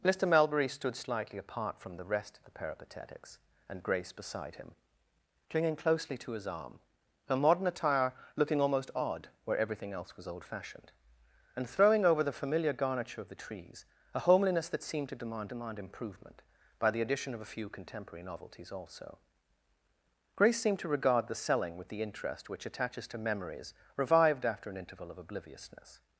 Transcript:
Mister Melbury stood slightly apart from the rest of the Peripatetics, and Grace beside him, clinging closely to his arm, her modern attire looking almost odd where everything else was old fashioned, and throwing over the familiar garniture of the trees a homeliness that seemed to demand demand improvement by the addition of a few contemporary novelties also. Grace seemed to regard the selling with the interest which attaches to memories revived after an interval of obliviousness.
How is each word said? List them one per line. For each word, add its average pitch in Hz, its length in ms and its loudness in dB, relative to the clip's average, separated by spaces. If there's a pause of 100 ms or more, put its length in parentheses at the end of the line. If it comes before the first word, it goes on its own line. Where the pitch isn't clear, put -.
Mister 190 220 4
Melbury 151 420 6
stood 127 280 -2
slightly 110 420 -4
apart 104 420 -4
from 90 180 -10
the 90 80 -8
rest 101 320 -2
of - 80 -20
the - 140 -18
Peripatetics, - 800 -10 (320)
and 92 140 -10
Grace 92 280 -2
beside 90 440 -10
him, - 160 -14 (800)
clinging 160 240 2
closely 160 420 0
to - 140 -8
his 104 160 -6
arm, 80 320 -6 (500)
her 131 60 4
modern 170 320 6
attire 139 480 2 (200)
looking 147 240 4
almost 139 360 2
odd 92 340 -2 (160)
where 110 140 2
everything 107 340 -2
else 90 240 -8
was 87 80 -14
old 90 180 -8
fashioned, - 480 -12 (640)
and 127 140 -4
throwing 208 340 6
over 160 200 6
the 143 80 2
familiar 151 420 0
garniture 127 480 -2
of 98 80 -10
the 101 60 -12
trees - 500 -12 (300)
a 127 40 0
homeliness 180 500 6
that - 140 -4
seemed 147 260 -4
to 147 60 -8
demand 113 360 -6
demand 117 340 -8
improvement - 640 -10 (360)
by 110 120 6
the 113 100 -2
addition 131 320 0
of 110 80 -6
a - 140 -12
few 107 160 -6
contemporary 95 520 -12
novelties - 480 -12
also. - 460 -12 (1160)
Grace 233 260 4
seemed 202 200 0
to 175 80 -6
regard 127 400 4
the 120 80 -4
selling 92 420 0
with 90 100 -10
the 107 140 -6
interest 98 480 -6
which - 160 -8
attaches 123 400 -6
to - 120 -10
memories 98 560 -4 (220)
revived 147 480 4
after 110 260 -2
an 95 80 -8
interval 90 340 -10
of 87 80 -10
obliviousness. 82 800 -12 (200)